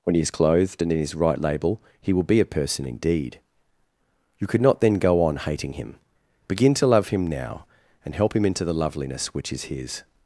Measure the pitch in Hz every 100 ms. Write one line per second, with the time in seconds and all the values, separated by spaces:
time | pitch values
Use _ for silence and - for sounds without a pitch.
0 | - 85 76 - 78 82 92 - 85 80
1 | 73 80 82 73 76 76 85 110 _ _
2 | - 92 85 110 98 78 69 - 67 58
3 | 85 82 64 - _ _ _ _ _ _
4 | _ _ _ _ 101 117 131 - 113 101
5 | 90 87 82 71 - 73 69 - 55 -
6 | _ _ _ _ - 95 131 139 135 113
7 | 95 98 87 69 62 52 - _ _ _
8 | 76 78 104 110 104 90 85 80 78 73
9 | 67 64 - 73 - 69 - 69 64 -
10 | - _